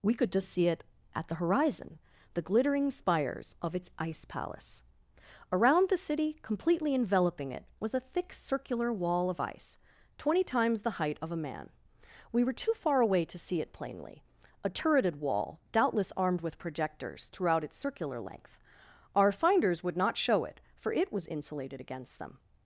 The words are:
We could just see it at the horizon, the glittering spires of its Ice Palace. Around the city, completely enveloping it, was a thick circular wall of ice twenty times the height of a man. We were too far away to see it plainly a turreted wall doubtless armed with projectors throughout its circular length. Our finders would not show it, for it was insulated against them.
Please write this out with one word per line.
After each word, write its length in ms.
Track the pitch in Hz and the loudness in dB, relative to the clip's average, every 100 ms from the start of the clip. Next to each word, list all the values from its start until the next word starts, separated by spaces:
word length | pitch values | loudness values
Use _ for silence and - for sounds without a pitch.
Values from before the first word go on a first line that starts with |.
We 100 | 196 | 0
could 160 | 233 208 | 0 0
just 180 | 190 - | 0 0
see 180 | - 170 | 2 2
it 160 | 165 - - _ | 2 -6 -20 _
at 140 | - - | -8 -6
the 80 | |
horizon, 640 | 156 170 214 311 185 - 160 _ _ - | -2 2 4 2 0 -8 -18 _ _ -8
the 80 | - | -8
glittering 480 | 170 214 277 277 277 | 2 2 4 2 0
spires 640 | - - 165 139 - - - | -2 0 2 0 -4 -10 -8
of 140 | 165 | -6
its 160 | 180 - - | -6 -8 -6
Ice 260 | 165 156 | -6 -6
Palace. 580 | - 151 - - - - - _ _ - - - - | -8 -6 -6 -8 -8 -10 -12 _ _ -20 -20 -20 -4
Around 380 | 180 233 330 370 | 2 4 6 4
the 80 | 370 | 0
city, 400 | - 294 311 - | 0 -2 -2 -4
completely 540 | - 208 - 349 302 | -6 -2 2 2 2
enveloping 560 | 262 208 190 180 - 139 | 0 2 4 4 0 -8
it, 140 | 95 - _ | -8 -12 _
was 140 | 214 | -4
a 60 | 254 | -4
thick 340 | - 359 359 | -2 -6 -4
circular 580 | - - 269 - 233 240 | -10 -4 -4 -2 -2 -2
wall 380 | 214 175 175 180 | 0 0 2 0
of 100 | 180 | -2
ice 380 | 123 - - - - _ _ - | -4 -6 -12 -12 -18 _ _ -4
twenty 260 | 285 349 | 0 2
times 400 | 370 254 226 226 | 2 2 2 0
the 140 | 233 - | -2 -2
height 220 | 151 - | -2 -2
of 100 | 160 | -6
a 60 | 165 | -4
man. 320 | 151 80 - _ - _ - - - | -6 -8 -12 _ -20 _ -20 -20 -2
We 120 | 240 | 0
were 100 | 247 | 0
too 200 | 240 - | 0 -2
far 280 | 453 311 277 | 0 2 4
away 240 | 226 185 | 4 4
to 140 | 165 170 | 0 -6
see 220 | - 175 | -4 -2
it 120 | - | -4
plainly 500 | - 120 95 62 - _ _ - _ | -8 -10 -10 -14 -18 _ _ -20 _
a 60 | 196 | -4
turreted 500 | 185 320 294 190 147 | 0 4 4 2 0
wall 400 | 147 104 85 160 _ | -2 0 -2 -10 _
doubtless 420 | 220 254 214 190 | 2 2 2 -2
armed 260 | - 185 180 | 0 0 0
with 180 | 165 - | -2 -6
projectors 680 | 170 151 156 - 117 73 - | -8 -4 -4 -4 -10 -10 -14
throughout 340 | - 180 165 | -4 0 2
its 140 | 156 - | 0 -6
circular 420 | 277 277 151 120 | -6 -4 -6 -6
length. 400 | 95 - - - - - - - _ | -8 -14 -20 -20 -20 -20 -20 -20 _
Our 160 | 202 202 | 2 2
finders 520 | 196 330 392 202 170 | 4 4 4 4 0
would 140 | 180 160 | -2 0
not 200 | - - | 0 0
show 280 | - 202 | 2 2
it, 160 | 123 - - | 0 -10 -20
for 180 | - 226 | -6 -2
it 200 | 277 381 | 0 0
was 140 | 202 - | -2 -4
insulated 520 | 151 143 151 135 135 | -6 -6 -6 -8 -10
against 380 | 131 131 123 - | -10 -10 -12 -12
them. 220 | - 135 _ _ | -14 -14 _ _